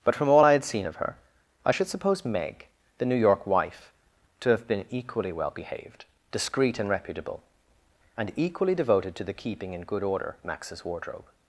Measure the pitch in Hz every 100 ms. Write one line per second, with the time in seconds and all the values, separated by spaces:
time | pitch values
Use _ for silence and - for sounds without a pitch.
0 | - - 143 147 147 143 139 110 92 -
1 | - - _ _ _ _ - 131 185 196
2 | 196 190 123 98 78 - - _ _ _
3 | 123 123 110 98 101 95 85 - - _
4 | _ _ _ _ 127 113 - 101 92 123
5 | 120 113 95 82 76 - 82 - - -
6 | - _ _ 104 - - 131 110 101 92
7 | - 82 - - _ _ _ _ _ _
8 | _ - 107 - 170 170 185 180 127 98
9 | 92 87 95 95 120 104 92 87 90 101
10 | 98 95 - - 90 78 - 85 85 85
11 | - - - _